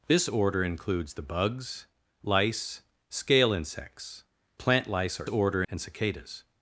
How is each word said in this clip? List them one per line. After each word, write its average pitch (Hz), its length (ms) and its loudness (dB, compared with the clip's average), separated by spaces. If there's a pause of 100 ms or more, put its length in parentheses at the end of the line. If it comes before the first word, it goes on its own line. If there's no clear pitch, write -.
This 175 200 2
order 98 360 2
includes 87 500 -2
the - 80 -10
bugs, 98 680 -2 (360)
lice, 101 580 0 (280)
scale 127 440 4
insects, - 720 -8 (340)
plant 127 300 2
lice 92 320 -2
or - 100 -6
order, 98 420 2
and 87 100 -6
cicadas. - 640 -6 (180)